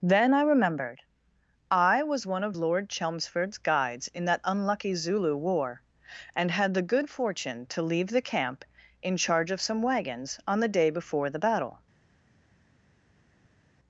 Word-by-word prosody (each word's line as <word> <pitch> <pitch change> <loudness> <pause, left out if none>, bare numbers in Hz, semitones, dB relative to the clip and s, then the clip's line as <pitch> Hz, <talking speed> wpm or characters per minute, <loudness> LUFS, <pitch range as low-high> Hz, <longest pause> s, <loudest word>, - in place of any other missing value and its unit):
Then 205 +8 +6
I 280 - +5
remembered. 170 - +2 0.7
I 185 +7 +6
was 285 -6 -2
one 190 +1 -2
of 210 -4 -3
Lord 170 +4 -1
Chelmsford's 175 +3 -3
guides 130 -5 0
in 175 - -6
that 175 -1 +3
unlucky 200 +1 0
Zulu 170 -2 0
War, 140 -6 -2 0.6
and 175 +1 +2
had 195 +1 +2
the 185 -2 -1
good 280 +5 +2
fortune 155 - -4
to 170 - -4
leave 170 +2 0
the 250 +5 +1
camp - - -3 0.4
in 185 0 -1
charge 165 +1 +2
of 190 - -2
some 220 +3 -1
wagons 155 - -2
on 200 +2 +1
the 230 - +2
day 170 -6 +4
before 155 -3 -3
the 155 - -7
battle. 215 -3 0
180 Hz, 150 wpm, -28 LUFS, 165-210 Hz, 0.7 s, Then